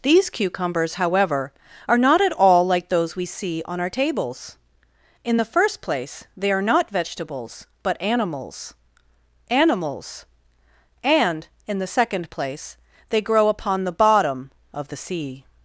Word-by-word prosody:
These 350 +7 +5
cucumbers, 175 - -2
however, 175 -7 +1 0.4
are 240 - +6
not 280 +8 +6
at 385 -4 +3
all 185 - +6
like 180 -1 0
those 170 -1 0
we 180 - -3
see 170 -2 -5
on 175 0 -6
our 180 - -1
tables. 305 - -3 0.7
In 235 -1 +1
the 230 -1 +2
first 390 - +1
place, - - -6
they 200 +1 0
are 195 0 +1
not 320 - +2
vegetables, 160 - -6 0.2
but 185 -3 -2
animals 195 - -3 0.7
animals, - - 0 0.8
and, 180 - +3 0.2
in 205 -2 -3
the 190 - -3
second 195 -5 -1
place 145 -3 -7 0.3
they 220 -2 +2
grow 215 0 +4
upon 195 -3 -1
the 180 - -3
bottom 170 -10 +3 0.2
of 145 0 -8
the 145 - -10
sea. 135 -4 -8
185 Hz, 145 wpm, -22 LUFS, 165-225 Hz, 0.8 s, are